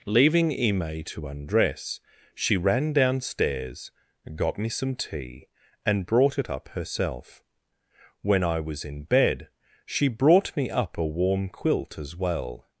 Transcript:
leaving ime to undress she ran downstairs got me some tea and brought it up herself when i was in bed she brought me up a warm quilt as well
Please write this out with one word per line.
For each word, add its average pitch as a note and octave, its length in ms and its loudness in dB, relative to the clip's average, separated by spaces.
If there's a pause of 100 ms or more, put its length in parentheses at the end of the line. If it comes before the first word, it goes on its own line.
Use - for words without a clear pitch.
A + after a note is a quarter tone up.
leaving D3+ 440 4
ime E2+ 520 0
to D2+ 240 -8
undress D2 720 0 (340)
she - 240 0
ran G#2+ 340 2
downstairs E2+ 1000 0 (440)
got E2 220 -2
me G#2+ 100 -2
some C3 280 -4
tea B1 520 -8 (380)
and G2+ 220 0
brought C3+ 320 4
it - 100 -6
up C2+ 200 -6
herself D#2 720 -6 (800)
when G2 200 4
i E2 180 2
was D#2 220 -6
in D2 200 -8
bed E2+ 460 0 (360)
she - 220 -2
brought C#3+ 500 4
me C#3 140 -2
up A#2 260 -2
a E2+ 80 0
warm F#2 440 0
quilt - 500 -2
as D#2 160 -8
well D#2 500 -4 (160)